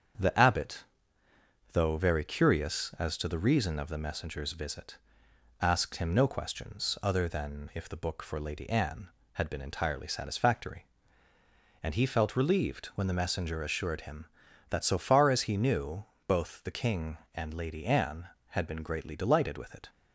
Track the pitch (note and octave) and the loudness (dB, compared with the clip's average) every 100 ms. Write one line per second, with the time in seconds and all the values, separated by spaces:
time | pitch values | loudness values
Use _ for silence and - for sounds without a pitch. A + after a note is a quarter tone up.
0 | _ - F#2 - B2+ E2 C#2+ - - _ | _ 0 2 6 6 6 -4 -10 -16 _
1 | _ _ _ _ _ _ _ F2 D#2+ D#2+ | _ _ _ _ _ _ _ 4 4 4
2 | F#2 D#2+ D2+ - E3 E2 D2 - - - | 4 4 0 4 6 6 2 -4 -6 -4
3 | E2 - E2+ E2+ G#2 D3+ G2 D2+ D2 D2+ | -4 -2 -2 2 4 4 2 -2 -4 -4
4 | D2+ - E2 - D2 D#2+ D2 - - - | -4 -6 -8 -6 -8 -6 -8 -8 -14 -20
5 | _ _ _ _ _ _ F2 F2+ - - | _ _ _ _ _ _ 2 2 0 -2
6 | E2 F#2+ C3+ - - - - - - - | 2 4 4 0 -6 -10 -12 -6 -6 -2
7 | G2+ F#2 E2+ D#2 D2 D2 D2 E2 - E2 | 0 2 0 -2 -6 -8 -8 -10 -8 -6
8 | E2 - - D#2 D2+ D2+ - A2+ D#2 D#2 | -4 -6 -8 -6 -6 -8 -2 0 0 -4
9 | G2 _ _ - D#2+ C#2 C#2 - E2 C2+ | -14 _ _ -4 -4 -4 -8 -2 -2 -2
10 | - - - - A#2+ A2+ A2+ G#2+ _ _ | -6 -8 -6 2 2 2 -4 -12 _ _
11 | _ _ _ _ _ _ _ _ D#2+ E2 | _ _ _ _ _ _ _ _ -4 0
12 | C3 A#2+ G#2+ B2 C#3+ G3 C#2 - - - | 2 2 2 2 2 2 0 -4 -8 -2
13 | F#2+ F2+ F2+ - E2+ D#2+ D2 - F2+ D#2 | 0 0 0 -2 -2 -2 -4 -2 -2 -4
14 | - D2+ D#2 _ - - _ E2+ - F#2 | -8 -12 -14 _ -20 -20 _ -2 2 0
15 | - C3+ D3 B2+ - G2+ B2+ F2+ C#3+ G2 | 6 6 6 4 0 0 2 0 -2 -8
16 | - _ - F#2 D#2+ - - - A#2+ F#2+ | -12 _ 0 0 0 -8 -10 -4 -2 -2
17 | D#2+ D#2 _ - D#2 D#2+ E2 D#2 G2 C3+ | -4 -8 _ -8 -6 -6 -6 -6 0 0
18 | E2+ D#2 F2 _ _ - E2 D#2+ D#2+ D#2+ | 0 -6 -14 _ _ -4 -2 -6 -4 -6
19 | D2+ D2+ F#2+ D#3 - - - - - _ | -6 -4 2 2 2 -4 -12 -14 -20 _
20 | _ | _